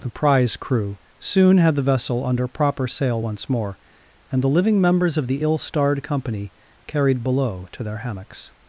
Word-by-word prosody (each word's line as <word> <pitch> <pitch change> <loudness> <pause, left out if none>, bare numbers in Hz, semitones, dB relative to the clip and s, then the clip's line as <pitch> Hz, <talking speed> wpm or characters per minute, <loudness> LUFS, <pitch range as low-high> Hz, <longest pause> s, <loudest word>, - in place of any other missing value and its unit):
The 125 - -6
prize 130 -2 +2
crew 105 -6 -3 0.2
soon 190 -1 +5
had 165 -3 +4
the 140 - +1
vessel 130 -2 0
under 125 0 0
proper 140 -1 -1
sail 120 -2 -1
once 110 0 -5
more 105 -7 -3 0.5
and 130 0 0
the 135 - +2
living 190 +7 +3
members 175 -2 +3
of 145 -5 0
the 135 +4 -2
ill 155 +1 +2
starred 145 -2 -1
company 125 - -5 0.3
carried 135 -4 +1
below 125 -8 -2
to - - -9
their 105 -1 -6
hammocks. 105 -5 -9
130 Hz, 180 wpm, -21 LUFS, 120-150 Hz, 0.5 s, soon